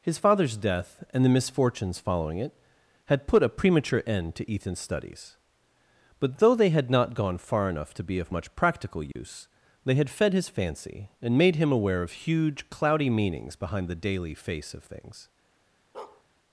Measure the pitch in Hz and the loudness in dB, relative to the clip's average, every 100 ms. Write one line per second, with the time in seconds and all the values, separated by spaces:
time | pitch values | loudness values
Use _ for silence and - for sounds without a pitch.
0 | - 165 202 202 147 107 101 90 - - | -4 2 4 4 2 0 -2 -2 -4 -16
1 | - 127 131 127 - - 127 - 95 85 | -6 2 4 4 2 0 0 0 -6 -4
2 | - 90 78 85 143 _ _ _ _ _ | -2 -2 -2 -4 -6 _ _ _ _ _
3 | - 143 - 220 123 - 190 165 - 123 | -2 -2 4 4 4 2 4 4 2 -2
4 | - 101 82 - - 104 98 87 - 78 | 0 -2 -4 -8 -6 -4 -4 -8 -6 -8
5 | 50 - - _ _ _ _ _ _ _ | -8 -18 -20 _ _ _ _ _ _ _
6 | _ _ 139 135 220 247 202 156 123 127 | _ _ -4 4 4 6 4 4 4 2
7 | 120 120 101 90 - 110 98 80 76 - | 2 0 -2 -4 -2 0 0 -2 -6 -10
8 | 87 92 85 87 - - 175 - - 82 | -6 -4 -4 -6 -8 0 0 0 -10 -8
9 | 73 - - - - _ _ _ 131 131 | -10 -12 -14 -18 -20 _ _ _ -2 0
10 | 143 - 208 185 - - 90 71 - - | 0 0 2 2 -2 -4 -4 -6 -14 -16
11 | 101 _ 120 123 180 156 156 127 101 90 | -18 _ 0 4 4 4 2 2 2 0
12 | 85 - - 160 156 139 - - 151 156 | -4 -6 -2 0 0 -4 -14 -4 -2 0
13 | 135 110 101 71 58 - 85 98 87 85 | 2 2 0 -2 -10 -10 -6 -4 -4 -4
14 | 101 95 85 76 - 82 - 78 - - | -4 -4 -6 -10 -8 -8 -8 -18 -16 -18
15 | - - - _ _ _ _ _ _ - | -18 -20 -20 _ _ _ _ _ _ -18
16 | 415 _ _ _ _ | -18 _ _ _ _